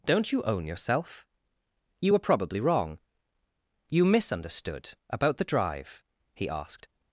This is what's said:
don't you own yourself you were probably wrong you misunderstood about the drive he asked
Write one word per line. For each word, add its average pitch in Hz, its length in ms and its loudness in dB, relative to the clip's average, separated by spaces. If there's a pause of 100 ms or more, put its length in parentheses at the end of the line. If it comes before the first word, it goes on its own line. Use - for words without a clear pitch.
don't 202 260 2
you 262 120 0
own 92 220 0
yourself 117 600 -4 (720)
you 196 140 4
were 202 60 6
probably 98 420 2
wrong 107 380 0 (880)
you 170 160 4
misunderstood 87 920 0 (160)
about - 280 0
the 180 60 -2
drive 85 580 -4 (300)
he - 160 -4
asked - 380 -8 (260)